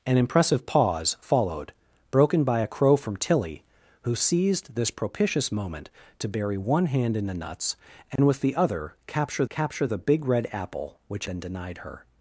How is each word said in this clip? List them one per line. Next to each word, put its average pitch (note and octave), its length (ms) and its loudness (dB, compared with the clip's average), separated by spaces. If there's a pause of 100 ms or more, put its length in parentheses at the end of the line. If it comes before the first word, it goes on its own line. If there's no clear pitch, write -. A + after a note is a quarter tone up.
An B2+ 140 4
impressive C3 480 4
pause F2 560 2
followed, F2 520 -2 (360)
broken C3+ 340 4
by A#2+ 180 2
a A2 80 0
crow C#3 280 4
from G#2+ 220 -6
Tilly, F2 460 -2 (400)
who A#2+ 120 -2
seized F3 600 0
this A#2 140 0
propitious - 600 -2
moment F#2 380 -6 (300)
to A2 100 -4
bury G#2 280 -2
one C#3 280 2
hand B2 320 0
in G2+ 80 -2
the F#2+ 80 -4
nuts D#2+ 420 -6 (340)
and C#3 160 2
with C3+ 140 4
the C3+ 160 0
other G2 400 -2 (120)
capture C#3+ 420 -2
capture - 360 -4
the A2 120 -2
big D3+ 260 2
red A#2+ 260 2
apple E2 480 -8 (100)
which G2+ 180 -6
been F2+ 160 -6
denied F2+ 380 -8
her. - 280 -14 (160)